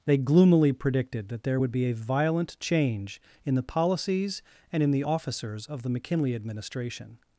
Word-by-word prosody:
They 145 -2 +5
gloomily 155 +2 +7
predicted 130 -5 -3
that 115 -2 -9
there 130 -1 0
would 130 -2 0
be 125 0 0
a 120 - -2
violent 150 +9 -1
change 115 - -1 0.2
in 135 -3 +1
the 130 - +1
policies 185 +5 -1 0.3
and 160 -3 +1
in 145 - +3
the 140 0 +1
officers 130 -8 -4
of 145 -5 -9
the 125 - -4
McKinley 130 +1 -1
administration. 115 +1 -9
130 Hz, 170 wpm, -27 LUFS, 120-160 Hz, 0.3 s, gloomily